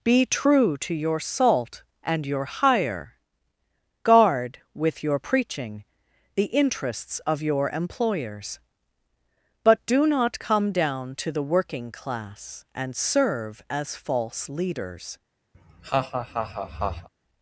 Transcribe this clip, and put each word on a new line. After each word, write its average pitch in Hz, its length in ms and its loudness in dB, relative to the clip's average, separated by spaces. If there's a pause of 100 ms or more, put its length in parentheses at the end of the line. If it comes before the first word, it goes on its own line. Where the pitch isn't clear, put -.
Be 247 220 6
true 254 520 4
to - 180 -4
your 160 240 -2
salt 170 640 0 (180)
and 160 240 -2
your 139 200 -2
hire; 139 720 0 (800)
guard, 170 560 6 (160)
with 156 300 -2
your 147 160 2
preaching, 120 680 -2 (520)
the 202 100 2
interests - 800 -2
of 151 160 -2
your 143 260 0
employers; 165 920 -6 (1040)
but 220 220 6
do 277 200 4
not 269 320 2
come 208 340 0
down 135 440 -2
to - 160 -4
the 147 100 -2
working 143 500 -2
class 110 720 -10 (120)
and 131 200 -6
serve 127 760 -2
as 143 240 -4
false 120 560 -4
leaders. 135 680 -6 (2250)